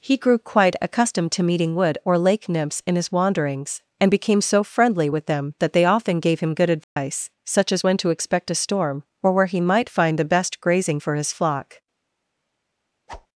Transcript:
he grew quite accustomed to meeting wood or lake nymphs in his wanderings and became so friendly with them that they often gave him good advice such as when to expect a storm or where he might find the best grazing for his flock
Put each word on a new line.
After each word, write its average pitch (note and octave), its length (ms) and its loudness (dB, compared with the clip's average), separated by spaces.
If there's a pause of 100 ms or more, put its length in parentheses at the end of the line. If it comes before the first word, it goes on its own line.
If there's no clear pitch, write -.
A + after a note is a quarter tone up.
he C4+ 140 0
grew B3 220 2
quite F#3+ 420 2
accustomed F3 520 -2
to G3 100 -2
meeting F3 320 0
wood E3+ 280 0
or F3+ 140 0
lake F#3 320 0
nymphs D#3+ 380 -4
in F3+ 80 0
his E3+ 160 -4
wanderings D#3 720 -2 (160)
and G3 100 4
became G3+ 320 2
so G3+ 220 2
friendly G3 480 0
with D3+ 160 -4
them D3 340 -4
that D#3+ 140 0
they F3 100 4
often F#3 380 2
gave E3 180 0
him D#3+ 160 -2
good E3+ 140 2
advice - 600 -6 (160)
such - 280 0
as F#3 100 -2
when F#3+ 160 2
to F3 140 0
expect F3 400 -2
a E3+ 40 -2
storm D3+ 480 -4 (200)
or F#3+ 100 4
where F#3+ 140 2
he F#3 120 -2
might F#3 300 2
find D#3+ 300 0
the D#3+ 60 0
best F3 360 -2
grazing F3 380 0
for D3 180 -4
his D3+ 160 -4
flock D3+ 500 -4 (1600)